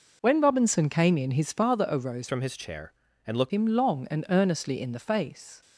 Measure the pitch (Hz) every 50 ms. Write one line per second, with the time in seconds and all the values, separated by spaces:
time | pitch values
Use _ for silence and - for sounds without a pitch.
0 | _ _ _ _ - 226 285 320 302 285 262 262 240 214 - 180 156 143 - 165
1 | 165 175 180 147 131 135 127 147 156 - - - 214 247 254 214 196 - 151 135
2 | 123 131 120 123 120 - 135 123 127 123 - - - - 80 78 78 - _ _
3 | _ _ _ _ _ - 110 120 131 - - 208 220 226 220 233 262 254 165 131
4 | 131 - 156 156 - - 180 185 196 185 165 - - - 131 - - 123 117 120
5 | - - 214 214 156 120 - - - - - - _ _ _